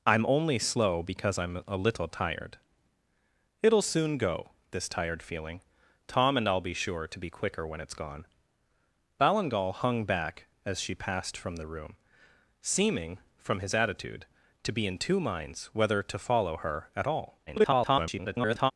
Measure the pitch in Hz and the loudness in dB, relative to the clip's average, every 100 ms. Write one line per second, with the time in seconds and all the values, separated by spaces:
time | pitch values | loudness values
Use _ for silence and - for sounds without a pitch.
0 | - 110 113 143 160 120 - 120 104 85 | 6 6 6 4 4 0 0 2 2 2
1 | 85 95 104 92 87 87 - 95 101 - | -2 -2 -2 0 -4 -6 -6 0 0 0
2 | 82 - 87 78 - - _ _ _ _ | -8 -2 -4 -4 -10 -16 _ _ _ _
3 | _ _ _ _ _ _ 220 220 - 165 | _ _ _ _ _ _ 6 6 4 2
4 | 156 143 101 80 - _ _ 92 - - | 2 2 0 0 -8 _ _ -6 -4 -2
5 | 85 82 - 82 78 85 _ _ _ _ | -2 -4 -6 -8 -8 -12 _ _ _ _
6 | - 131 131 135 107 92 90 82 - 85 | -2 2 4 4 2 2 0 -4 -4 -4
7 | 80 98 87 - 101 - 80 78 76 - | -6 -8 -10 -4 -4 -4 -8 -8 -10 -10
8 | 78 73 - _ _ _ _ _ _ _ | -10 -10 -14 _ _ _ _ _ _ _
9 | _ _ 143 208 170 107 92 98 127 120 | _ _ 4 4 0 0 0 0 0 0
10 | 104 92 78 - - _ 104 92 - 92 | 0 0 -2 -8 -20 _ -6 -4 -4 -6
11 | - 92 - - 98 85 78 80 76 - | -4 -4 -4 -8 -8 -8 -8 -10 -12 -16
12 | _ _ - _ _ _ - - 214 135 | _ _ -20 _ _ _ -2 2 2 0
13 | 82 87 _ _ - 101 95 113 110 87 | -4 -10 _ _ -4 -2 0 2 2 -2
14 | - 55 - _ _ _ - 113 104 92 | -10 -12 -16 _ _ _ -4 -2 -2 -2
15 | - 190 139 87 71 - - 110 107 101 | 0 0 0 -4 -6 -12 -8 2 4 4
16 | - 107 - 120 90 80 82 73 - - | 0 -8 2 2 2 -2 -4 -4 -6 -4
17 | 131 151 - _ - 143 214 127 113 139 | -2 -2 -6 _ -12 2 4 4 4 2
18 | 82 98 98 98 110 113 135 | 2 -4 -4 0 0 2 0